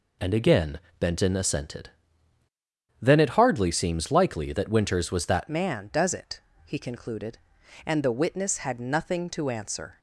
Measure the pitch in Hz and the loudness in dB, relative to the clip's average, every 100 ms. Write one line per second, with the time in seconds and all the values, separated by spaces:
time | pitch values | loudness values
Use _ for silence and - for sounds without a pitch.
0 | _ _ 92 110 123 127 78 71 _ _ | _ _ -2 2 4 4 2 -8 _ _
1 | 87 85 95 95 92 80 - - - _ | -2 0 0 0 -2 -4 -6 -14 -16 _
2 | _ _ _ _ _ _ _ _ _ _ | _ _ _ _ _ _ _ _ _ _
3 | 113 151 151 - 247 151 90 - 90 82 | 6 6 6 6 4 4 0 2 -2 -2
4 | - 151 190 82 71 76 95 110 101 90 | 2 2 2 0 -4 -4 0 2 2 0
5 | 85 92 - 90 - 156 190 117 101 147 | 0 -2 0 0 0 -4 -2 -4 -4 0
6 | 185 98 - - _ _ - 143 - 120 | 0 -2 -10 -18 _ _ -10 -8 -8 -10
7 | - 110 110 - _ _ _ - - 156 | -8 -8 -8 -12 _ _ _ -14 -4 0
8 | 135 117 165 185 190 - 143 120 123 151 | 0 0 -2 -2 -4 -4 -6 -6 -2 -4
9 | - 175 175 - 143 117 104 - 76 - | -2 -6 -6 -6 -4 -6 -8 -10 -12 -16